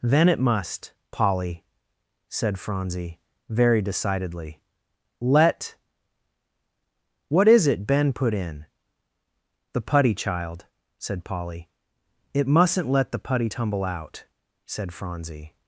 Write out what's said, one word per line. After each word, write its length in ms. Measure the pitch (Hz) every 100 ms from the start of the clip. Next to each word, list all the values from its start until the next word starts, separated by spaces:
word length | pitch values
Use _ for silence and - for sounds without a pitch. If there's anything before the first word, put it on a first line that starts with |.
"Then 280 | 120 143 170
it 100 | 165
must, 540 | 127 107 92 - - _ _
Polly," 520 | - 104 92 90 85 _ _ _ _ _ _ _
said 320 | - 113 95
Phronsie, 600 | - 95 92 90 85 80 _ _ -
very 320 | 110 120 113
decidedly, 800 | 101 - 104 95 92 85 78 76 _ _ _ _ _ _
"let 560 | 123 147 165 - - - _ _ _ _ _ _ _ _ _ _ _ _ _ _ _
What 200 | 165 202
is 200 | 233 156
it 180 | 92
Ben 260 | 104 139 147
put 220 | - 123
in?" 320 | 104 87 76 76 _ _ _ _ _ _ _ _ _ _
"The 80 | 123
putty, 340 | - 143 127
child," 500 | 101 - 87 85 85 - _ _ _
said 260 | - 95
Polly. 460 | - 90 87 85 - _ _ _ _ _ _
"It 140 | 143 131
mustn't 420 | 156 180 185 131
let 220 | 135 131
the 80 | 110
putty 300 | - 127 117
tumble 360 | 120 113 101
out," 420 | 95 87 80 - - _ _ _
said 280 | - - 95
Phronsie. 640 | - 92 85 82 76 76 _